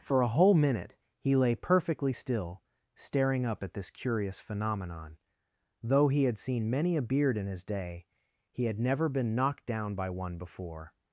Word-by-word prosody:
For 135 -2 +2
a 125 - +3
whole 180 - +6
minute 145 -8 +1 0.2
he 135 0 +2
lay 130 -2 +4
perfectly 160 0 +1
still, 105 -9 -4 0.3
staring 135 -2 0
up 110 -4 -3
at 95 - -9
this 95 -2 -6
curious 105 -6 -3
phenomenon. 90 -7 -6 0.6
Though 135 +5 +5
he 140 0 +3
had 120 -5 +1
seen 115 -4 -1
many 165 +7 +1
a 155 - +1
beard 130 0 +1
in 100 -2 -3
his 95 -2 -7
day, 90 -4 -6 0.4
he 125 - -3
had 110 -2 -2
never 135 +7 +1
been 125 -5 -1
knocked 135 +3 0
down 105 -4 -4
by 95 -1 -3
one 90 -1 -6
before. 85 -2 -11
115 Hz, 180 wpm, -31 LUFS, 95-135 Hz, 0.6 s, whole